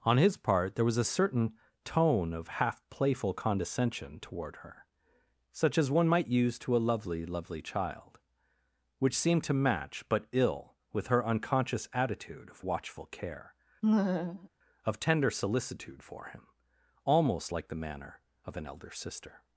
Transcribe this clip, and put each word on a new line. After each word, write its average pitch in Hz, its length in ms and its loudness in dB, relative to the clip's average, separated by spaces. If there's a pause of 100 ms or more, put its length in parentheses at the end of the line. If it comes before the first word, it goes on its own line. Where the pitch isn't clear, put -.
On 117 140 6
his 180 200 4
part 95 380 0
there 117 100 2
was 117 120 2
a 120 60 2
certain 123 500 0 (300)
tone 117 500 2
of - 260 -8
half - 300 -2
playful 127 440 0
condescension 98 880 -2
toward 78 380 -8
her - 300 -18 (680)
such - 240 2
as 139 140 2
one 165 160 4
might 170 200 2
use 120 300 2
to 123 200 0
a 117 80 2
lovely 107 400 -2
lovely 85 360 -6
child, - 600 -6 (760)
which 131 180 2
seemed 170 260 2
to 147 100 -2
match 135 540 0
but 107 240 0
ill 110 460 0 (160)
with 107 140 -2
her 120 180 2
unconscious 113 680 0
attitude 123 580 -4
of - 140 -18
watchful 85 460 -6
care, - 480 -10 (1300)
of 110 140 -2
tender 151 320 2
solicitude - 720 -4
for - 220 -14
him - 200 -16 (580)
almost 135 480 2
like 82 180 -4
the 82 140 -6
manner 71 380 -10 (240)
of 80 140 -10
an 78 80 -8
elder 71 260 -14
sister. - 500 -12 (140)